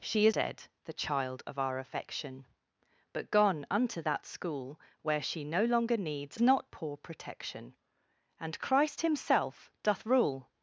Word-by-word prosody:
She 215 Hz, -1 st, +3 dB
is 220 Hz, -, +7 dB
dead, -, -, -2 dB, 0.2 s
the -, -, -8 dB
child 130 Hz, -3 st, -2 dB
of -, -, -9 dB
our 135 Hz, -1 st, 0 dB
affection, 130 Hz, 0 st, -6 dB, 0.7 s
But -, -, -5 dB
gone 200 Hz, -8 st, +4 dB
unto 215 Hz, -5 st, +1 dB
that 150 Hz, -1 st, -1 dB
school 145 Hz, -4 st, -6 dB, 0.2 s
Where 150 Hz, -1 st, +1 dB
she 150 Hz, +3 st, -3 dB
no 170 Hz, +8 st, +2 dB
longer 235 Hz, 0 st, +3 dB
needs 150 Hz, -5 st, -5 dB
not 260 Hz, +3 st, +5 dB
poor 150 Hz, -3 st, -7 dB
protection, 145 Hz, -, -10 dB, 0.6 s
And 160 Hz, 0 st, -6 dB
Christ 285 Hz, +4 st, +3 dB
himself 315 Hz, -3 st, +1 dB
doth 210 Hz, 0 st, +1 dB
rule. 145 Hz, -, +3 dB
160 Hz, 145 wpm, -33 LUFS, 140-225 Hz, 0.7 s, is